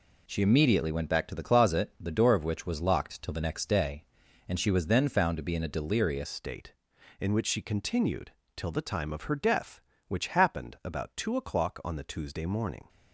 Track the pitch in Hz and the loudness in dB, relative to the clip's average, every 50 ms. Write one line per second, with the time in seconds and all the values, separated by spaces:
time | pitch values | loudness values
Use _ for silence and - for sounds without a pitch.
0 | _ _ _ _ _ - - - 98 98 117 143 156 131 104 82 69 80 80 82 | _ _ _ _ _ -6 -2 2 4 6 6 6 8 6 4 4 2 0 -2 -2
1 | 80 76 82 80 - - - 80 78 - 120 120 117 98 80 85 104 - _ _ | 0 2 2 0 2 0 -8 -8 0 4 6 6 6 6 4 0 0 -2 _ _
2 | 85 85 80 110 113 123 113 87 73 80 80 - - 90 82 73 82 92 92 73 | -8 -4 2 4 4 4 4 4 2 -2 -4 -4 -4 -6 -4 -2 2 2 2 2
3 | - - - - - - 73 80 78 80 - - - - 107 98 80 71 73 73 | 0 -4 -12 -10 -8 -6 -4 -2 -2 -2 -4 -4 -2 0 2 2 2 0 -4 -10
4 | _ _ _ _ _ _ _ _ _ - 92 87 - 107 95 92 80 80 110 127 | _ _ _ _ _ _ _ _ _ -4 -4 0 0 2 2 2 2 4 2 2
5 | 143 139 - - 87 85 85 78 73 80 85 82 82 76 - 80 76 78 101 117 | 2 2 2 2 2 2 0 -2 -2 -2 -2 -2 -2 -2 -4 -4 -2 0 0 0
6 | 107 82 71 69 69 - - - - 69 64 - - - _ _ _ _ _ _ | 0 0 0 -4 -6 -8 -10 -10 -10 -10 -10 -10 -14 -20 _ _ _ _ _ _
7 | - - - _ - 98 104 107 107 - - 110 - - 107 101 - - - 247 | -20 -20 -10 _ -2 0 2 2 0 0 -4 -4 -4 -4 -4 -4 -2 -2 -2 0
8 | 220 123 71 - - - _ _ _ _ _ - - 85 78 151 - - 104 87 | 0 0 -2 -4 -8 -14 _ _ _ _ _ -6 -6 -4 -4 -4 -4 -4 -4 -4
9 | 76 76 78 76 - - 147 143 - 226 226 - - - - - _ _ _ _ | -2 -4 -4 -6 -4 -4 -4 -2 0 0 0 0 -2 -6 -18 -20 _ _ _ _
10 | _ _ 98 90 - - - 170 190 - - - 62 58 - - _ - - 71 | _ _ -2 -2 -2 0 4 4 4 4 4 -6 -10 -10 -14 -10 _ -8 -6 -6
11 | - - _ - - 220 240 262 - - - 90 85 87 _ - - - 82 73 | -8 -6 _ -8 -6 -4 -4 -4 -4 -2 0 0 0 0 _ -8 -8 -6 -6 -6
12 | 67 - - 82 76 71 - 78 80 87 101 113 117 92 62 - - - _ _ | -8 -8 -8 -8 -8 -6 -6 -6 -4 -2 -2 -2 -4 -6 -6 -10 -16 -20 _ _
13 | _ _ | _ _